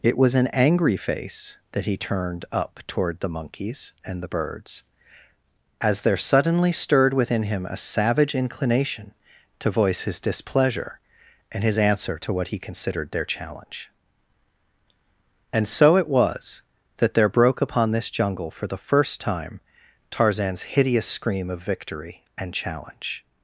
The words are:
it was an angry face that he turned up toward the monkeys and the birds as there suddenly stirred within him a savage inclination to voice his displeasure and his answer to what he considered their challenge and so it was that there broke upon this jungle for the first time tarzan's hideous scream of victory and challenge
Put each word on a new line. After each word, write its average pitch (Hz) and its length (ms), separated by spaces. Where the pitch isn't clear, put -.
it 117 140
was 131 160
an 127 140
angry 143 500
face - 640
that 95 120
he 101 100
turned 90 560
up - 360
toward 87 320
the - 100
monkeys 82 640
and 90 200
the 90 40
birds 80 580
as 107 200
there 104 140
suddenly 165 560
stirred 135 420
within 120 300
him 101 200
a 101 120
savage 120 580
inclination 123 800
to 110 100
voice 98 320
his - 180
displeasure - 800
and 98 120
his 107 140
answer 104 400
to - 160
what 90 140
he 98 100
considered - 540
their 82 120
challenge - 640
and 107 120
so 156 300
it 185 100
was 123 540
that - 160
there 107 160
broke 120 320
upon 113 300
this 113 180
jungle 95 400
for - 160
the 95 100
first - 460
time 85 400
tarzan's 98 520
hideous 123 440
scream 95 420
of 87 140
victory 87 640
and 90 160
challenge - 720